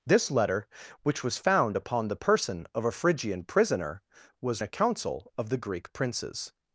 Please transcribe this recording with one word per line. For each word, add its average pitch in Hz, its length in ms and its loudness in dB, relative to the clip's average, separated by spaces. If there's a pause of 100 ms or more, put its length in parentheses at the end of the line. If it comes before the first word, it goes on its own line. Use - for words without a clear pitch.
This 185 260 4
letter, 107 360 2 (360)
which 143 200 0
was 123 140 -2
found 143 400 2
upon 110 320 -2
the 101 80 -2
person 101 580 0
of 113 120 -2
a 113 60 2
Phrygian 113 520 0
prisoner, 95 580 2 (380)
was 120 240 -2
a 104 60 -2
council - 720 -2
of 110 100 -4
the 127 80 0
Greek 92 380 -6
princes. - 580 -6 (220)